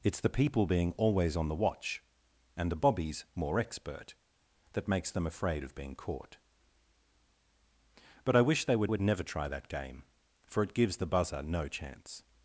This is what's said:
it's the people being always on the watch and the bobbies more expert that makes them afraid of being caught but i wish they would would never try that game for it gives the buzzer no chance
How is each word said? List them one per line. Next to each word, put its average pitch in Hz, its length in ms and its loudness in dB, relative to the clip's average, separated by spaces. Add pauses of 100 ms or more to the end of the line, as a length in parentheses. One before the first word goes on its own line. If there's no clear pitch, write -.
it's 101 160 2
the - 100 2
people 131 360 2
being 87 280 2
always 92 440 2
on 80 100 0
the 78 80 0
watch - 480 -2 (540)
and 87 140 0
the 85 40 -2
bobbies 82 500 0 (100)
more 82 240 0
expert - 560 -8 (580)
that - 140 -4
makes 95 240 0
them 87 160 -2
afraid 80 360 -2
of 65 120 -14
being 67 200 -10
caught - 420 -10 (1900)
but 123 120 2
i 120 60 8
wish 147 240 2
they 127 100 4
would 107 160 2
would 104 160 0
never 98 220 2
try 73 260 -4
that 69 200 -8
game 67 360 -8 (420)
for 107 160 0
it 98 120 -4
gives 113 220 2
the 92 100 -4
buzzer 82 360 0
no 78 260 -4
chance - 560 -12 (200)